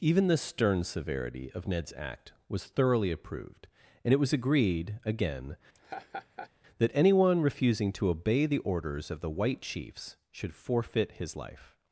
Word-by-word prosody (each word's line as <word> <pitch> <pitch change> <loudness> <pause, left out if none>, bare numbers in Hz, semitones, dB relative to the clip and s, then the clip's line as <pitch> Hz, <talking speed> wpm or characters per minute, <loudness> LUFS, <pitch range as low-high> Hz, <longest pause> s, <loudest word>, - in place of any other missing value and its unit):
Even 170 +5 +5
the 170 -3 +5
stern 100 - +1
severity 65 -4 -6
of 90 - -10
Ned's 85 -5 -3
act - - -11 0.2
was - - -5
thoroughly 120 -8 +2
approved; 80 - -10 0.4
and 120 - +2
it 135 - +7
was 140 -1 +1
agreed, 110 - +1
again, 75 - -3 1.2
that 115 0 +3
anyone 185 +3 +6
refusing 120 -8 +2
to 95 0 0
obey 110 - +2
the 145 -2 0
orders 80 -6 -4
of 85 -4 -7
the 80 - -5
white 75 - -1
chiefs - - -9
should - - -9
forfeit 120 -2 -2
his - - -7
life. - - -14
110 Hz, 150 wpm, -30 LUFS, 85-140 Hz, 1.2 s, it